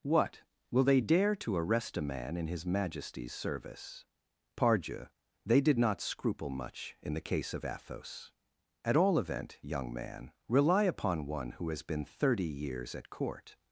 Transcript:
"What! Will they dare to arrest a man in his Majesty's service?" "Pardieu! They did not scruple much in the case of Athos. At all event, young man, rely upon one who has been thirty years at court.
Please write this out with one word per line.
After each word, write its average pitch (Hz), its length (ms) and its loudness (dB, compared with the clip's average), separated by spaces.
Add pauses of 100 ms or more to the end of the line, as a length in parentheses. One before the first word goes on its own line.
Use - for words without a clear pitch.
"What! 143 380 2 (300)
Will 127 120 6
they 135 160 6
dare 180 380 4
to 110 200 -2
arrest 95 420 0
a 82 40 0
man 69 340 -2
in 85 120 0
his 82 180 -4
Majesty's 85 680 -2
service?" - 720 -8 (500)
"Pardieu! 82 520 0 (380)
They 117 140 6
did 135 200 4
not 110 240 2
scruple - 480 -4
much 64 520 -8
in 78 120 -4
the 80 80 -2
case - 320 -2
of 71 120 -6
Athos. - 640 -10 (540)
At 120 100 2
all 175 240 4
event, 73 420 -4
young 69 300 -4
man, 57 400 -8 (160)
rely 151 360 4
upon 90 420 0
one 67 260 -4
who 85 180 -6
has 76 120 -4
been 76 240 -2
thirty 117 400 0
years 69 500 -6
at - 140 -12
court. - 480 -8 (140)